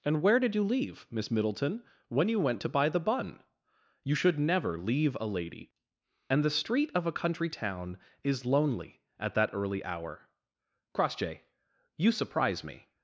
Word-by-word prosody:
"And 150 +1 +1
where 215 +7 +7
did 245 -4 +1
you 210 -1 +2
leave 260 +7 -2
Miss 110 -2 -4
Middleton 115 - 0 0.2
when 145 - +2
you 225 -2 +2
went 120 - +1
to - - -2
buy 140 +2 +3
the 175 +1 0
bun? 220 +9 -2 0.6
You 145 +2 +1
should 170 0 +3
never 155 - +1
leave 130 - +1
a 110 - -3
lady; 90 -4 -6 0.6
and 140 +3 +4
the 150 0 +2
street 250 - +2
of 180 -1 +1
a 170 - +1
country 170 +1 -1
town 95 - -5 0.3
is 135 -3 -1
lonely 140 -1 +1 0.2
at - - -3
that 110 0 +4
early 100 -1 -3
hour. 85 -2 -7 0.6
Crossjay, - - -1 0.6
you 220 +8 +5
surprise - - 0
me." - - -13
145 Hz, 170 wpm, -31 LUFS, 110-180 Hz, 0.6 s, where